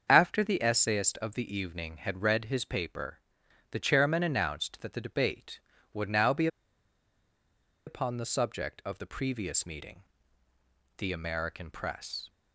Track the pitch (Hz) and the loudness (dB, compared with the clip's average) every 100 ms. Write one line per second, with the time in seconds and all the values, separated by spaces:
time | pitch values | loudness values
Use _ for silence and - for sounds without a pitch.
0 | - 143 180 - 208 202 117 120 - 104 | 10 8 8 0 0 2 2 4 2 2
1 | 98 - 107 110 117 101 92 82 82 82 | 0 -2 -4 -4 -4 -4 -4 -4 -8 -6
2 | 104 92 104 110 113 131 - 107 85 - | -6 0 2 2 0 -4 -2 -4 -4 -6
3 | 69 - _ _ _ _ _ 110 - 139 | -8 -10 _ _ _ _ _ -4 4 4
4 | 147 165 175 123 82 76 - - 104 - | 4 2 2 2 0 -2 -8 -8 -8 -8
5 | 107 - 120 - - - _ _ _ 104 | -6 0 0 -2 -14 -20 _ _ _ -6
6 | 101 107 113 147 160 _ _ _ _ _ | 0 4 4 2 0 _ _ _ _ _
7 | _ _ _ _ _ _ _ _ - - | _ _ _ _ _ _ _ _ -18 -4
8 | 123 120 117 - 120 - 73 - 98 95 | -2 -2 -2 0 0 -2 -6 -6 -8 -8
9 | 101 - 131 123 90 - - 76 - - | -8 -4 -4 -2 -2 -2 -4 -10 -12 -16
10 | - _ _ _ _ _ _ _ _ - | -20 _ _ _ _ _ _ _ _ -6
11 | 98 85 82 82 82 - 82 - - - | -4 -2 -2 -2 -4 -6 -12 -6 -6 -6
12 | - - - _ _ | -10 -12 -14 _ _